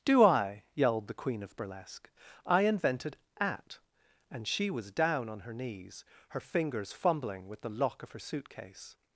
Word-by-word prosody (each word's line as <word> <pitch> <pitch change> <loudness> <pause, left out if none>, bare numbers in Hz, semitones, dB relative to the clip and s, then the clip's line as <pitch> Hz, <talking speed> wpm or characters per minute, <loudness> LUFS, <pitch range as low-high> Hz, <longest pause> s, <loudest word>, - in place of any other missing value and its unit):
"Do 270 -4 +9
I?" 105 - +6
yelled 115 -7 +3
the - - -10
queen 120 -7 -3
of 100 - -13
burlesque. 95 -4 -10 0.3
"I 180 +2 +5
invented 185 -12 +1 0.2
at." - - -2 0.5
And 110 -3 -8
she 200 - +1
was 105 -5 -6
down 150 -1 +2
on 110 -2 -10
her 115 - -11
knees, 105 -6 -9 0.3
her - - -5
fingers 135 - -2
fumbling 125 - 0
with 105 +1 -12
the 115 - -5
lock 105 - -1
of - - -14
her - - -11
suitcase. - - -10
115 Hz, 170 wpm, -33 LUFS, 100-160 Hz, 0.5 s, Do